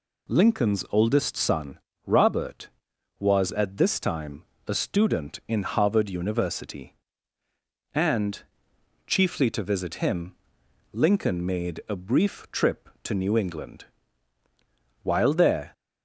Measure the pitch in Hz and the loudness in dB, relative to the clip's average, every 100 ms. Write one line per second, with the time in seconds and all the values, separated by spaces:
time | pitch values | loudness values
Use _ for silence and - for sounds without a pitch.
0 | _ _ - 120 226 220 113 101 - 107 | _ _ -2 4 4 4 0 0 0 2
1 | 113 139 - - - 82 71 67 _ _ | 4 2 0 -4 0 0 -2 -14 _ _
2 | - 110 208 113 67 - - _ _ _ | 2 4 4 2 -6 -10 -20 _ _ _
3 | _ _ 101 98 95 104 104 98 202 - | _ _ 2 4 2 0 -2 0 0 0
4 | - 82 76 73 _ _ - 101 - 202 | -4 -4 -8 -12 _ _ -6 -6 -2 0
5 | 208 98 73 - - 110 95 - 104 110 | 2 0 -4 -12 -4 -2 0 2 2 2
6 | 104 90 92 110 90 - - 73 67 _ | 0 -2 -2 -2 -2 -4 -10 -14 -14 _
7 | _ _ _ _ _ _ _ _ _ 143 | _ _ _ _ _ _ _ _ _ -4
8 | 170 117 104 - - _ _ _ _ _ | 0 0 -2 -6 -16 _ _ _ _ _
9 | _ - 185 - 127 - 95 98 90 - | _ 0 0 2 0 0 -2 -2 -4 -4
10 | 160 92 87 _ _ _ _ _ _ 107 | -2 -2 -6 _ _ _ _ _ _ 0
11 | 156 202 123 87 90 92 87 82 - 98 | 2 2 0 0 -2 -2 -2 -6 -6 -8
12 | 92 135 202 - - - 131 - _ _ | 0 2 2 -4 -12 0 0 0 _ _
13 | - 98 95 110 95 80 65 55 - _ | -4 -2 2 0 0 -6 -10 -14 -20 _
14 | _ _ _ _ _ _ _ _ _ _ | _ _ _ _ _ _ _ _ _ _
15 | 95 87 117 160 156 82 73 _ _ _ | -2 2 2 4 2 2 -6 _ _ _